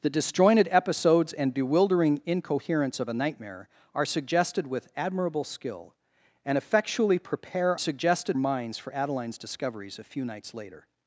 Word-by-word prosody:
The 150 - +1
disjointed 185 - +5
episodes 170 -2 +4
and 135 -3 -2
bewildering 155 +2 +3
incoherence 155 -5 -1
of 125 - -3
a 115 - -5
nightmare 115 -7 -5 0.2
are - - 0
suggested 170 +3 0
with 130 -2 -6
admirable 180 -5 -2
skill, - - -10 0.5
and 140 0 0
effectually 215 - +2
prepare 180 0 -2
suggested 170 +1 0
minds 130 -4 -2
for 130 - -12
Adeline's 135 -5 -4
discoveries 105 -8 -8
a 110 - -14
few 140 +2 -8
nights 110 -3 -10
later. 105 -5 -14
145 Hz, 140 wpm, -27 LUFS, 130-175 Hz, 0.5 s, disjointed